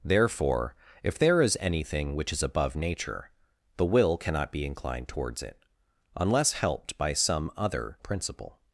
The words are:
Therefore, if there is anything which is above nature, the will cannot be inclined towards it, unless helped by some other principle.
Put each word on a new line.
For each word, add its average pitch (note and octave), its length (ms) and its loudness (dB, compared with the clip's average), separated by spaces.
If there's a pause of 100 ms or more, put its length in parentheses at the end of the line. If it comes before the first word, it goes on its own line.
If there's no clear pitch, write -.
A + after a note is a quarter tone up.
Therefore, D2+ 720 2 (280)
if - 140 -2
there E3+ 240 6
is A#2 180 4
anything D2+ 560 0
which D2+ 180 -2
is D2 100 -2
above C#2 320 0
nature, D2+ 560 -4 (440)
the F2 100 2
will F2+ 320 4
cannot D2+ 340 -2
be D2 140 -4
inclined B1+ 420 -6
towards B1 340 -6
it, - 160 -12 (580)
unless A2+ 380 2
helped - 440 -4
by D2+ 140 0
some D#2 460 0
other C#2+ 400 -4
principle. - 600 -8 (140)